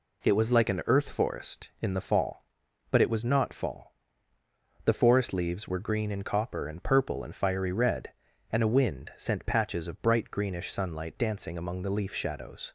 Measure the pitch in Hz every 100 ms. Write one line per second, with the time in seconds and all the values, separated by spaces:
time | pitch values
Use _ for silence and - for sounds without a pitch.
0 | _ _ 113 104 113 120 110 95 - 135
1 | - - 80 - - - - _ 101 95
2 | - 101 64 - _ _ _ _ _ 120
3 | 113 113 117 139 123 - 78 50 - _
4 | _ _ _ _ _ _ _ _ - -
5 | 120 127 123 92 87 92 - 92 104 107
6 | 107 98 - 104 113 85 76 80 - 135
7 | - 67 64 - 95 95 92 95 123 67
8 | - _ _ _ _ 117 110 127 120 67
9 | - - - 101 - 117 107 87 85 85
10 | 113 117 - - 101 87 - - 92 80
11 | 80 - 113 104 - 85 87 92 95 104
12 | 95 - - 71 65 65 -